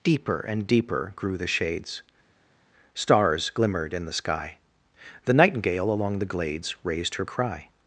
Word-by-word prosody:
Deeper 155 -5 +1
and 110 -1 -4
deeper 115 -3 +1
grew 95 -2 -4
the 90 - -5
shades, 85 -1 -2 0.9
Stars 80 +1 +4
glimmered 95 -9 0
in 90 -1 -5
the 80 - -10
sky, - - -3 0.7
The 125 - +4
nightingale 115 - +5
along 100 -1 -1
the 105 - -2
glades 85 -3 -4
Raised 85 +2 -2
her 95 - -3
cry. 125 +2 -4
100 Hz, 145 wpm, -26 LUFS, 85-115 Hz, 0.9 s, nightingale